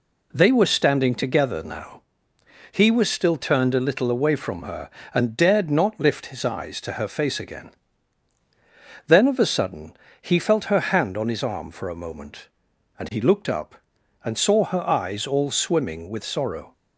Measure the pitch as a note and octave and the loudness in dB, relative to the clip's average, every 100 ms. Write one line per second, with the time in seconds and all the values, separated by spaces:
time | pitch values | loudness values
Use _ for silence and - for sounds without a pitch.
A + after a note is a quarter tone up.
0 | _ _ _ B2+ G3 B3+ G3 - D3+ C#3 | _ _ _ 4 4 6 4 4 2 4
1 | B2+ A#2+ C3 D3 C3+ E2 E2+ D#2+ - - | 2 0 0 2 0 -2 -6 -12 -14 -20
2 | _ _ _ _ _ - - - A3 A#3 | _ _ _ _ _ -20 -10 2 4 4
3 | G#3 - E3+ D#3+ - C#3 B2+ B2+ C3 C3+ | 0 2 0 0 0 2 4 2 -2 -2
4 | B2 A#2+ D3 D3 - F2+ E2+ D#2+ D#2+ - | -2 0 0 -2 -4 -8 -8 -10 -12 -16
5 | - B2+ A#2+ A2+ E3+ G#3+ E3 D3 G#3 - | -4 0 0 2 4 4 2 0 0 2
6 | D3 - - B2+ B2 F#2+ - - - F#2+ | 0 0 -12 -6 -4 -4 -10 -10 -10 -6
7 | G#2 - D3 - G2+ D2 D#2 _ _ _ | -6 -2 -4 -4 -10 -12 -16 _ _ _
8 | _ _ _ _ _ _ _ _ - - | _ _ _ _ _ _ _ _ -20 -20
9 | - E3 C#4 C4 G3 - F#2+ E2 D#2+ - | 4 6 6 2 0 0 -2 -4 -16 -20
10 | _ _ - F3 - G#3+ - G3+ - F#3 | _ _ 0 0 2 0 2 0 2 0
11 | A2 F#2+ A2+ A2+ B2 F#2+ E2 - F#2+ E2+ | 0 -2 -4 -2 -4 -6 -10 -10 -8 -8
12 | E2+ D2 D2 - - _ _ _ _ _ | -10 -10 -14 -18 -20 _ _ _ _ _
13 | F#2+ A2 B2+ G3+ - E2+ D2 - _ _ | -6 0 2 2 0 -6 -6 -18 _ _
14 | _ _ A#2+ A2+ - G#3+ F#3 F3+ F3 C#3+ | _ _ -8 -2 2 2 2 -2 0 0
15 | F#2 G2+ C#3 C#3 C#3+ - - E3 G#2+ D#2+ | 0 -6 -2 -2 0 -4 0 0 0 -8
16 | F2 A2 - - B2+ D#2+ C#2+ _ _ | -8 -10 -6 -4 -4 -6 -12 _ _